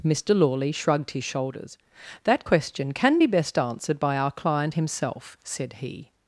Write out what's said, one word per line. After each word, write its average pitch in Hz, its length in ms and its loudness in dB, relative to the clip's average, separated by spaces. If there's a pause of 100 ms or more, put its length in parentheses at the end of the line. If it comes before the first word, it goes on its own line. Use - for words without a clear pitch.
Mister 156 300 2
Lawley 139 380 2
shrugged 147 400 0
his 131 120 -6
shoulders. - 540 -8 (460)
"That - 240 2
question 139 480 0
can 277 260 4
be 330 100 6
best 185 320 0
answered 135 400 -2
by 143 200 0
our 139 140 0
client 151 420 -2
himself," - 720 -4
said 127 300 -8
he. - 360 -12 (180)